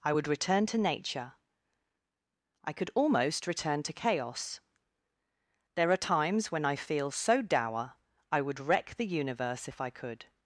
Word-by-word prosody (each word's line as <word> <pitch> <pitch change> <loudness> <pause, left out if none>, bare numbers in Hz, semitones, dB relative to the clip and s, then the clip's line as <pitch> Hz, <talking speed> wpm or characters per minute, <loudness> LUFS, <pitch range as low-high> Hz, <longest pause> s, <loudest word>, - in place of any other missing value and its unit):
I 150 - +2
would 150 0 +1
return 190 +7 +3
to 230 - -1
Nature 200 -4 -1 1.3
I - - -4
could - - -4
almost 260 - +3
return 150 -4 -1
to 160 - -3
Chaos. 230 +7 -2 1.1
There 170 +1 +4
are 185 - +3
times 200 +8 +2
when 155 -3 0
I 140 - +2
feel 140 0 -2
so 230 - +3
dour 115 - 0 0.4
I 150 -2 +3
would 140 0 -5
wreck 140 +5 +1
the 235 -2 -1
universe 130 -7 -3
if - - -11
I 130 - -2
could. 120 -2 -11
150 Hz, 155 wpm, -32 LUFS, 135-190 Hz, 1.3 s, There